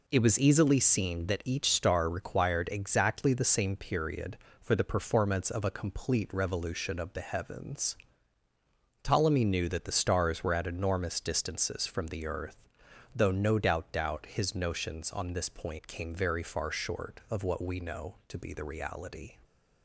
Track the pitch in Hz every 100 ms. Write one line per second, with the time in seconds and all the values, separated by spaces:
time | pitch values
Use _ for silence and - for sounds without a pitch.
0 | _ 135 113 104 139 147 147 139 - -
1 | 92 85 87 101 - 131 - - 107 90
2 | 82 90 - 95 90 85 87 101 95 117
3 | 101 - 143 127 127 - 98 101 - 87
4 | 80 85 82 - - - - 110 113 107
5 | - 117 101 95 - 107 101 - 104 -
6 | - 123 98 95 92 90 85 87 - 85
7 | 85 - - 92 - - - 143 - -
8 | - _ _ _ _ _ _ _ _ _
9 | - 147 156 143 107 92 85 85 - -
10 | - 92 85 82 90 85 87 87 98 92
11 | 85 - - 80 - 87 - - - -
12 | 82 80 78 76 76 - _ _ - -
13 | - 117 101 92 104 110 98 82 - 82
14 | 78 76 - - 95 90 87 82 - 80
15 | 80 - 90 87 - - 82 78 - -
16 | 82 82 92 85 82 - 78 - - 85
17 | - - - 107 95 85 90 90 82 76
18 | 78 - _ 87 85 80 76 - 71 -
19 | 80 - 76 - - _ _ _